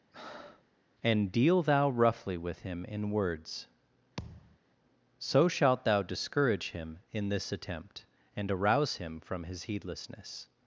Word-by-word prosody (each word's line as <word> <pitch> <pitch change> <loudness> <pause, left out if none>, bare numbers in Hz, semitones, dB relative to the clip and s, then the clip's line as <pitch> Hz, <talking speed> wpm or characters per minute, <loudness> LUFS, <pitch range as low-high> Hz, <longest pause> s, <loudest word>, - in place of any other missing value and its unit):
And 105 -4 +3
deal 170 - +5
thou 140 -2 +4
roughly 115 -6 +2
with 85 0 -7
him 90 -2 -7
in 105 -1 -4
words, 85 -6 -3 1.5
so 170 - +4
shalt 130 -7 +3
thou 105 -3 +3
discourage 105 - 0
him 80 0 -10
in 105 -2 -3
this 100 -1 -2
attempt - - -8 0.3
and 100 -1 -3
arouse 105 +10 +3
him 80 -3 -9
from 85 +1 -8
his 90 0 -9
heedlessness." 105 -3 -9
105 Hz, 125 wpm, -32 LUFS, 90-120 Hz, 1.5 s, deal